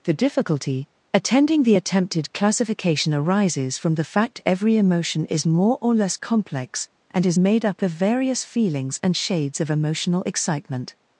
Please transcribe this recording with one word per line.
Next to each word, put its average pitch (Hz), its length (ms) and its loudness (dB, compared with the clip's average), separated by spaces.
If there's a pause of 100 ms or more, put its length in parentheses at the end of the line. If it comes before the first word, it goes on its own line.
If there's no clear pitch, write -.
The 170 100 0
difficulty 147 720 -2 (260)
attending 285 480 4
the 226 140 6
attempted 180 580 0
classification 202 800 0
arises 151 640 0
from 160 200 0
the 160 80 -2
fact - 420 -2
every 202 320 2
emotion 170 480 0
is - 180 -2
more 180 380 2
or 233 120 2
less 208 220 0
complex, - 720 -4 (220)
and 180 160 0
is 175 120 2
made 202 300 4
up 196 160 -2
of 190 80 0
various 240 540 -2
feelings 143 580 -2
and 180 140 2
shades 147 440 -4
of 156 120 -2
emotional 156 540 0
excitement. 139 720 -4 (240)